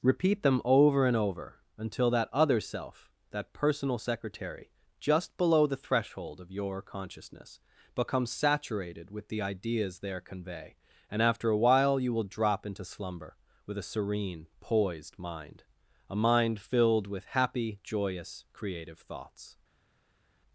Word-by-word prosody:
Repeat 185 +11 +3
them 135 -3 +4
over 140 +1 +7
and 125 -2 +4
over 105 -5 -2 0.2
until 110 +3 0
that 120 -2 +1
other 145 -5 +5
self, - - -9 0.2
that 105 -1 -7
personal 140 -4 0
secretary 110 -4 -6 0.3
just 155 +4 +1
below 165 -4 +5
the 140 -2 0
threshold 125 -7 -2
of 90 +1 -16
your 95 0 -5
consciousness, 95 -2 -12 0.3
becomes 125 0 0
saturated 100 - -1
with 105 - -9
the 110 -1 -3
ideas 100 -1 -3
there 95 -2 -5
convey, 90 -4 -11 0.3
and 105 +2 0
after 115 0 +3
a 105 - +4
while 135 +4 +6
you 125 -1 0
will 115 -2 0
drop 105 +1 0
into 100 -1 -7
slumber 90 -5 -9 0.3
with 105 0 -6
a - - -5
serene, 100 -6 -3
poised 95 -9 -1
mind, 85 -4 -10 0.5
a 100 - -5
mind 115 -1 +4
filled 115 -3 +3
with 100 -2 -7
happy, 125 -5 0
joyous, 95 -5 -4
creative 85 -5 -8
thoughts. - - -14
110 Hz, 140 wpm, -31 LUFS, 95-125 Hz, 0.5 s, over